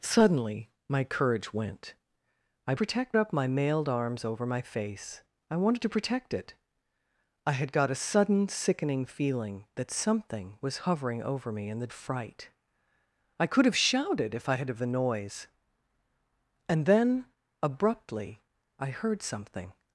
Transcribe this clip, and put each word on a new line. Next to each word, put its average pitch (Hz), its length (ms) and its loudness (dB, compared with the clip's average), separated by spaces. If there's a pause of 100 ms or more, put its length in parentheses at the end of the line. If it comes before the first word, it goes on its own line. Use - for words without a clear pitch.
"Suddenly 120 680 4 (180)
my 139 140 2
courage 123 500 0
went. - 400 -6 (720)
I 131 80 0
protect 220 440 -2
up 214 160 2
my 139 140 0
mailed 147 420 2
arms 120 360 -2
over 113 220 -4
my 123 160 -2
face. - 600 -8 (280)
I 160 60 -2
wanted 220 260 2
to 226 60 -2
protect 226 440 -2
it. - 220 -6 (880)
I 147 80 0
had 131 200 -4
got 139 180 4
a 135 100 -2
sudden 202 480 4
sickening 143 560 0
feeling 117 680 -4
that 127 160 -6
something 110 720 -2
was - 260 -4
hovering 127 380 0
over 123 280 -4
me 104 180 -4
in 110 100 -6
the 120 140 -4
fright! - 580 -8 (880)
I 170 80 4
could - 200 6
have 233 100 4
shouted 170 580 2
if 117 140 -4
I 135 80 4
had 131 140 -4
of 110 80 -6
the 123 80 0
noise... 123 640 -2 (1200)
And 160 200 2
then, 240 380 4 (360)
abruptly, 135 800 -2 (380)
I 135 100 -4
heard 214 320 -4
something. 104 520 -8 (200)